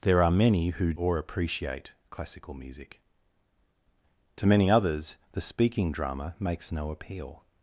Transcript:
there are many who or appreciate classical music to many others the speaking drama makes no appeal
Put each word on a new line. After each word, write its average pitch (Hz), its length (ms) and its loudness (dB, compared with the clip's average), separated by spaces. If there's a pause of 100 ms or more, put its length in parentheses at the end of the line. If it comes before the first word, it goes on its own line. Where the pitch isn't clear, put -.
there 90 220 6
are 85 80 6
many 92 380 4
who 85 280 0
or 87 220 0
appreciate 76 720 -6 (160)
classical - 460 -12
music 65 480 -16 (1300)
to 98 100 0
many 101 240 6
others 85 480 2 (140)
the 90 100 -4
speaking 110 500 0
drama 71 460 -6
makes 87 340 -6
no 76 180 -6
appeal 76 540 -14 (180)